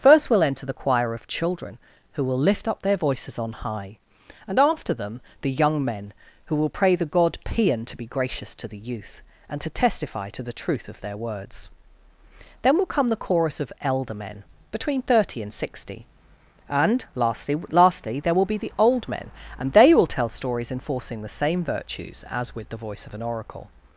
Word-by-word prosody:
First 295 0 +9
will 205 -7 +6
enter 135 -3 +1
the 135 - -4
choir 120 -4 0
of 115 - -11
children, 170 - -3 0.4
who 140 -3 -2
will 130 0 -1
lift 200 +9 +2
up 220 - -2
their 200 +1 +2
voices 140 -9 -2
on 115 -1 -4
high; 105 -2 -8 0.5
and 190 - -4
after 310 +4 +4
them 105 +5 -8 0.2
the 135 - -1
young 150 +1 +2
men, 100 -4 -6 0.3
who 155 - -2
will 150 0 +1
pray 185 +3 +3
the 175 -1 -2
God 170 +2 +2
Paean 190 - +1
to - - -5
be 120 - -9
gracious 130 +2 -3
to 115 - -6
the 105 -1 -13
youth, 115 0 -10 0.3
and 145 - -6
to 160 +2 -1
testify 145 - +1
to 120 +5 -6
the 120 0 -8
truth - - -3
of - - -14
their 100 0 -7
words; 105 -3 -2 0.9
then 265 +6 +5
will 380 - +2
come 280 -7 0
the 225 - +1
chorus 165 -7 +1
of 145 -4 -5
elder 130 -4 -1
men, 105 -1 -11 0.3
between 260 +6 -2
thirty 225 - +2
and 105 0 -9
sixty; 110 - -4 0.6
and, 165 - +2
lastly 120 +4 0 0.2
lastly, 175 -8 +5
there 170 +3 +1
will 190 +1 +4
be 215 +2 -2
the - - -7
old 240 +2 +4
men, - - -7 0.3
and 135 +1 -4
they 270 +10 +10
will - - +7
tell 120 -6 -1
stories 120 0 0
enforcing 125 -4 -3
the 105 - 0
same 165 +5 +1
virtues, - - -3
as 125 0 -2
with 110 -2 -11
the 115 - -8
voice 105 -2 -4
of - - -13
an 110 - -8
oracle. 115 -1 -8
135 Hz, 200 wpm, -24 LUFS, 115-185 Hz, 0.9 s, they